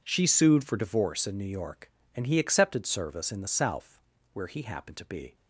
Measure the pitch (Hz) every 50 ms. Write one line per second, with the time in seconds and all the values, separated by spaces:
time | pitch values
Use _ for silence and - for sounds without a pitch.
0 | _ - - - 180 160 - - 156 160 151 147 135 - 120 101 110 98 - 113
1 | 101 85 78 - - 104 98 98 98 98 98 95 87 76 - _ - _ _ _
2 | _ _ _ 120 123 127 160 165 151 - - - 196 - - - - - - 101
3 | 85 76 73 85 - - 104 98 98 - - - 147 117 78 62 - - - _
4 | _ _ _ _ _ _ _ 98 92 87 - 151 135 - 82 73 - - 78 -
5 | - _ - 71 67 64 _ _ _